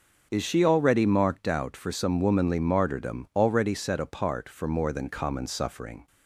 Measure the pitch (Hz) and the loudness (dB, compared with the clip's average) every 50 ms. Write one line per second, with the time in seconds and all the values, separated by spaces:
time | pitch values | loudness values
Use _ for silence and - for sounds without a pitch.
0 | _ _ _ _ _ _ 117 104 - - - 170 175 160 160 160 143 139 123 113 | _ _ _ _ _ _ -4 -4 -2 0 2 4 4 6 4 4 4 4 4 4
1 | 113 104 101 98 98 95 92 - - - 82 76 65 64 - - - 90 82 - | 4 4 4 4 4 2 0 -2 -4 -2 -2 -2 -4 -6 -10 -10 -8 -8 -6 -4
2 | - 92 90 87 92 104 101 98 90 87 85 85 82 85 90 98 95 78 69 65 | -2 0 0 2 2 2 2 2 2 2 0 0 0 2 2 2 2 0 -2 -6
3 | 60 60 57 62 62 _ _ 98 107 117 110 117 110 104 101 - - - 95 78 | -6 -8 -10 -10 -12 _ _ 2 2 2 2 0 0 0 -4 -4 -4 -4 -4 -4
4 | 78 - - - 104 87 67 60 - - - - 82 80 80 80 80 76 73 69 | -4 -8 -6 -4 -4 -4 -4 -6 -8 -14 -12 -6 -4 -2 -2 0 -2 -2 -4 -4
5 | 67 67 - - - 73 69 65 64 62 - - 71 62 - - 60 57 57 55 | -8 -8 -6 -6 -4 -4 -4 -6 -6 -8 -6 -6 -6 -6 -6 -10 -14 -14 -14 -16
6 | - _ _ _ _ | -20 _ _ _ _